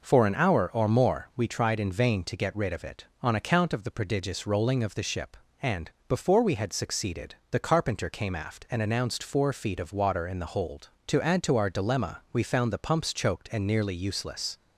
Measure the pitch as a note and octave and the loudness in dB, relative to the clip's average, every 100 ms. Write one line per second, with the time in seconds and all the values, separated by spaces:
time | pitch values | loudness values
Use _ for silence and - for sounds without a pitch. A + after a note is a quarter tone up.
0 | - C#3 G#2 G2 F3+ C#3+ F2+ A2+ G#2+ A2+ | 6 6 6 4 4 4 2 2 4 6
1 | A#2+ C#2 - - A#2 - A2+ A2 G2+ F#2 | 4 2 -6 -4 -4 0 0 0 -2 2
2 | B2 G2+ F2+ G2+ G2 G#2 G2 E2+ C#2+ - | 2 2 -2 -4 -4 -2 -4 -4 -8 -14
3 | - _ B2 A2 - F3 F3 B2+ G2 - | -20 _ 0 0 2 2 2 -2 -4 -6
4 | F#2 G#2 F#2 F2 G#2 G#2 A#2 C3 A2 - | -2 -2 -2 -6 0 2 2 0 -2 -4
5 | G2 - C2+ - _ _ C#3 F#2 D#2+ _ | -4 -4 -6 -14 _ _ -4 -4 -6 _
6 | _ B2+ - G3+ A#3 A#2 G#2+ - A2+ - | _ -2 4 4 4 0 -2 -4 -4 -4
7 | G#2 E2 D#2+ - _ B2 - E3 D#3 G#2 | -4 -6 -12 -16 _ -4 4 2 2 -4
8 | - - G2+ F2 D2+ - - B2 G#2+ A#2 | -6 -4 -4 -4 -8 -14 -6 -2 0 0
9 | B2 - - C#3+ C#3 - A2 F#2 F2 G2+ | -2 -4 -2 0 0 -2 -4 -4 -6 0
10 | G2 F2+ F2 F#2 E2 - F2 C#2+ - _ | 0 0 -2 -4 -4 -4 -4 -8 -18 _
11 | - D3 D3+ F#3 - B2 G2+ G2+ G2 C3 | 0 0 2 0 2 2 2 0 0 0
12 | F2 D#2 _ A#2+ A2 C3 A#2+ G2 - D#3+ | -2 -6 _ -2 0 2 2 -2 0 0
13 | - - A2+ F2 - A2 G2 A2 G#2 F2 | 0 -2 -2 -2 -4 -2 0 0 0 -2
14 | G2 - E2+ - - - _ | -4 -4 -8 -8 -8 -8 _